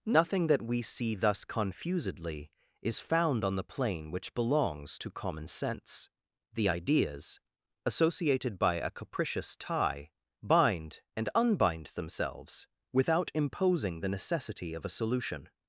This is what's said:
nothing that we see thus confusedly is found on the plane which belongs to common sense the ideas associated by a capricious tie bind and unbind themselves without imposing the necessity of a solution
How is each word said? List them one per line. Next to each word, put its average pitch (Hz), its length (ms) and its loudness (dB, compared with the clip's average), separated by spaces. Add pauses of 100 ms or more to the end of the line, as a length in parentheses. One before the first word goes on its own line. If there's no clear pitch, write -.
nothing 170 420 4
that 151 140 4
we 120 200 0
see 113 340 -2
thus 101 300 2
confusedly 92 1040 -4 (320)
is 113 180 -2
found 160 440 0
on 98 120 0
the 95 140 -4
plane 90 400 -2
which 87 240 -6
belongs 117 640 0
to - 140 -8
common 80 360 -4
sense - 640 -4 (460)
the 101 160 2
ideas 85 720 0 (440)
associated 135 720 2
by 90 180 4
a - 160 -2
capricious - 680 -4
tie 76 540 -2 (300)
bind 107 600 2 (160)
and 113 180 -2
unbind 113 520 2
themselves 73 800 -6 (280)
without 160 400 2
imposing 143 680 2
the 95 80 -2
necessity 95 680 -2
of 80 120 -6
a 95 40 -2
solution - 600 -2 (180)